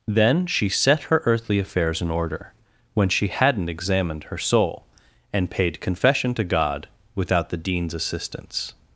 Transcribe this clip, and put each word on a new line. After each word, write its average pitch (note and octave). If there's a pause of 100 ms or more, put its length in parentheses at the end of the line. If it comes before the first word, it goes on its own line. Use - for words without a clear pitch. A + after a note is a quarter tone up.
"Then A#2
she A2
set -
her D#3+
earthly A2+
affairs E2+
in E2+
order E2 (400)
when G2
she -
hadn't A2+
examined E2+
her -
soul F#2+ (460)
and F#2+
paid F2
confession B2
to A2+
God D#2 (280)
without F2+
the E2+
Dean's E2+
assistance. - (220)